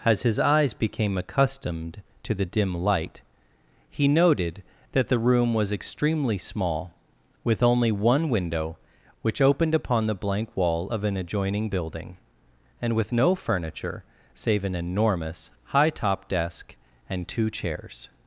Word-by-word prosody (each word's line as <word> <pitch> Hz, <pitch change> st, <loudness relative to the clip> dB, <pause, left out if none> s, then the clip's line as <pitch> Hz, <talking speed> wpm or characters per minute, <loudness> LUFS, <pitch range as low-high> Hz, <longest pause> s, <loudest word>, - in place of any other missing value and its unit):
As 115 Hz, -1 st, +4 dB
his 115 Hz, -4 st, +2 dB
eyes 145 Hz, -4 st, +4 dB
became 105 Hz, -3 st, -1 dB
accustomed 90 Hz, -8 st, -1 dB, 0.2 s
to -, -, -1 dB
the 100 Hz, -2 st, -1 dB
dim 95 Hz, 0 st, 0 dB
light 90 Hz, -1 st, -1 dB, 0.7 s
he 145 Hz, -, +1 dB
noted 125 Hz, -, +3 dB, 0.3 s
that 130 Hz, -2 st, +2 dB
the 125 Hz, -, +3 dB
room 120 Hz, 0 st, +3 dB
was 105 Hz, -2 st, +1 dB
extremely 140 Hz, -, 0 dB
small, 90 Hz, -3 st, -3 dB, 0.5 s
with 115 Hz, +1 st, +2 dB
only 120 Hz, -1 st, +5 dB
one 120 Hz, +9 st, +3 dB
window, 80 Hz, -7 st, -2 dB, 0.4 s
which 110 Hz, +5 st, 0 dB
opened 150 Hz, +4 st, +4 dB
upon 120 Hz, -8 st, +2 dB
the 110 Hz, -, 0 dB
blank 100 Hz, +3 st, -3 dB
wall 85 Hz, 0 st, 0 dB
of 110 Hz, -3 st, -3 dB
an 100 Hz, -2 st, 0 dB
adjoining 100 Hz, +3 st, -2 dB
building, 85 Hz, -2 st, -5 dB, 0.6 s
and 120 Hz, -1 st, 0 dB
with 110 Hz, +1 st, -1 dB
no 125 Hz, +10 st, +4 dB
furniture, 90 Hz, -, -4 dB, 0.3 s
save 105 Hz, -2 st, +1 dB
an 95 Hz, -2 st, -2 dB
enormous, 90 Hz, -2 st, -1 dB, 0.2 s
high 145 Hz, +3 st, +5 dB
top 100 Hz, -8 st, -2 dB
desk 85 Hz, -2 st, -3 dB, 0.3 s
and 90 Hz, -2 st, -4 dB
two 110 Hz, -3 st, 0 dB
chairs. 75 Hz, -, -6 dB
105 Hz, 145 wpm, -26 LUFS, 90-120 Hz, 0.7 s, only